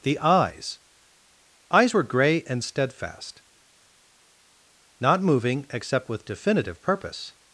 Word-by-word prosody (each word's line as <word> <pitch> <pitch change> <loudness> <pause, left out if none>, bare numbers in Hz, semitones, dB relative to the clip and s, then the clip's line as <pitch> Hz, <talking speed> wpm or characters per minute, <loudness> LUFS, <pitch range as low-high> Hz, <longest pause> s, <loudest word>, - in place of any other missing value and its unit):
The 140 +2 0
eyes 180 +4 +2 0.9
eyes 240 +1 +6
were 215 - +3
gray 145 +6 +3
and 125 -4 -5
steadfast, 135 +1 -6 1.6
not 185 +2 +3
moving 135 -4 +1
except 130 +2 -4
with 110 -2 -7
definitive 210 +2 -2
purpose. 195 +1 -4
140 Hz, 105 wpm, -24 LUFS, 130-185 Hz, 1.6 s, eyes